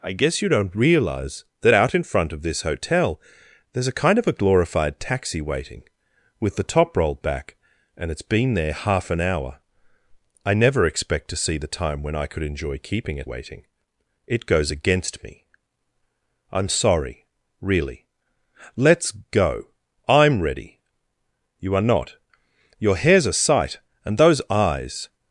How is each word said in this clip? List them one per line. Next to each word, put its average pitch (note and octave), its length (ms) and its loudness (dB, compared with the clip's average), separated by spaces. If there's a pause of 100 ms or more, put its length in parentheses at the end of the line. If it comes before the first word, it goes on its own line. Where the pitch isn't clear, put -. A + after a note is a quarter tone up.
"I F#2 100 -8
guess C3 280 -2
you G3+ 80 -2
don't G2 260 0
realize G#2 680 0 (160)
that A2+ 140 6
out A2 200 4
in F3 100 0
front E2+ 280 0
of D2+ 100 -10
this D#2+ 200 -4
hotel G2 580 -2 (540)
there's B2+ 140 -4
a - 140 -6
kind F#3+ 160 4
of A#3 80 0
a F3+ 60 2
glorified F2 680 2
taxi B2+ 420 -6
waiting, C2+ 420 -8 (560)
with G#2 160 -2
the G2 80 -2
top - 320 0
rolled D#2 260 0
back, C#2 340 -6 (420)
and E2 120 -6
it's - 120 -8
been A#2 320 0
there D#2 180 0
half G2 380 -2
an E2+ 100 -2
hour. E2+ 400 -4 (840)
I G2+ 100 0
never A#2 320 4
expect - 420 -4
to - 80 -8
see D#2+ 220 -4
the D2 100 -8
time D2+ 340 -6
when D2+ 140 -6
I D2 100 -4
could D#2+ 160 -10
enjoy D2 360 -8
keeping D#2+ 420 -6
a C2 40 -12
waiting. - 420 -14 (600)
It A#2 200 -4
goes D#2 240 2
against F2+ 520 -2
me." - 240 -20 (1040)
"I'm G2 180 -2
sorry. D2+ 560 0 (340)
Really. D#2+ 460 -2 (680)
Let's D3+ 360 4
go. F2+ 580 -2 (380)
I'm C#3+ 340 6
ready." C2 400 -6 (760)
"You F#2+ 160 -2
are G2+ 120 2
not. F#2 300 0 (640)
Your G2+ 160 2
hair's D#3+ 300 4
a F2+ 80 -2
sight; G#2 460 0 (260)
and G#2+ 140 -4
those D#3 320 6
eyes!" D#2+ 580 -2 (220)